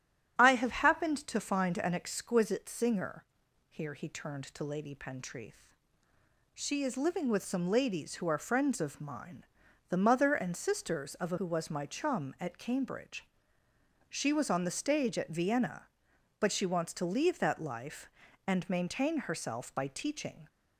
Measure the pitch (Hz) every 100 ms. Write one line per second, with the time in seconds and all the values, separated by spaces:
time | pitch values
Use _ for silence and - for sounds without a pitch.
0 | _ _ _ - 254 247 233 - 285 320
1 | 320 294 - 214 - 190 185 175 175 175
2 | - - - 233 208 190 - - 233 208
3 | 151 - _ _ _ _ _ - 156 143
4 | 160 - 156 143 135 - 147 147 147 143
5 | - 131 - 131 107 - - _ _ _
6 | _ _ _ _ _ - - 285 269 254
7 | 311 370 277 202 - 185 175 226 277 180
8 | - - 175 151 - 247 285 - 151 -
9 | 147 120 - 131 - _ - _ _ 175
10 | 208 254 285 294 180 175 - 415 - 160
11 | 143 - 180 175 185 165 156 151 143 -
12 | 302 233 135 - 180 - - 254 247 -
13 | - - - _ _ _ _ _ _ _
14 | _ - 277 302 277 180 175 - - 302
15 | 247 170 - 160 175 247 240 - - _
16 | _ _ _ _ 208 - 185 175 165 -
17 | 175 214 349 - 170 - 156 117 135 -
18 | - _ - _ - 185 175 180 180 -
19 | 277 320 - 160 - 117 - - 139 -
20 | 294 294 135 - 151 _ _